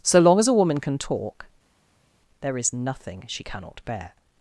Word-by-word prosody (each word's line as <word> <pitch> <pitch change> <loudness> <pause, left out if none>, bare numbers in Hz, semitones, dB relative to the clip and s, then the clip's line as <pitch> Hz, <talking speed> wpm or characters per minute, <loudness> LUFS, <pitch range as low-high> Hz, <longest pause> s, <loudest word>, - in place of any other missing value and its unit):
So 180 - +7
long 175 +3 +7
as 220 - +5
a 265 - +4
woman 175 -10 +3
can 145 -1 -4
talk, 140 - -7 0.9
there 135 -3 -5
is 120 -2 +1
nothing 125 -7 -9
she - - -8
cannot - - -14
bear. - - -10
145 Hz, 175 wpm, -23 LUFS, 130-180 Hz, 0.9 s, So